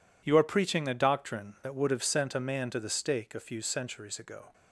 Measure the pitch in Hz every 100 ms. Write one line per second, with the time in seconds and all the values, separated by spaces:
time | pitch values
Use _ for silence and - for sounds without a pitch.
0 | _ _ - 151 156 202 185 170 143 123
1 | 135 139 - 110 101 104 131 135 139 127
2 | - 156 139 135 127 135 127 120 107 -
3 | - 131 107 107 - 113 - 143 123 -
4 | 104 - 110 107 - _ _